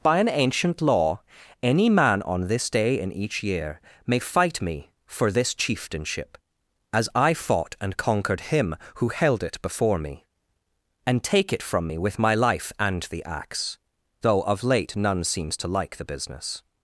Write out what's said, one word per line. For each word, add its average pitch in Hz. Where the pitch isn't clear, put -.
By 156
an 220
ancient 139
law 98
any 156
man 139
on 90
this 113
day 117
in 95
each -
year 82
may 123
fight 175
me 82
for -
this 120
Chieftainship, -
as 113
I 151
fought -
and 98
conquered 104
him 110
who 120
held 131
it -
before 107
me, 71
and 127
take -
it -
from 85
me 80
with 98
my 110
life 110
and 95
the 82
axe, -
though 104
of 101
late 123
none 98
seems 78
to 87
like 92
the 78
business. -